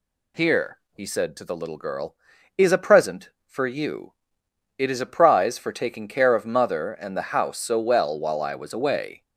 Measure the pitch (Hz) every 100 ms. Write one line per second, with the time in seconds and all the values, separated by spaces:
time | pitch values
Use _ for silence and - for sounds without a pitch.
0 | _ _ _ - 165 113 69 - _ -
1 | 98 104 85 - 90 87 82 78 78 69
2 | 80 _ _ _ _ - 190 185 - 202
3 | 117 90 - _ _ - 131 131 143 65
4 | - _ _ _ _ _ _ - 131 127
5 | 127 - 165 104 101 - 113 - 123 113
6 | 104 - 131 113 110 123 117 82 87 90
7 | 98 92 - 143 76 - - 113 113 120
8 | 73 76 76 76 73 67 76 110 139 95
9 | 50 50 _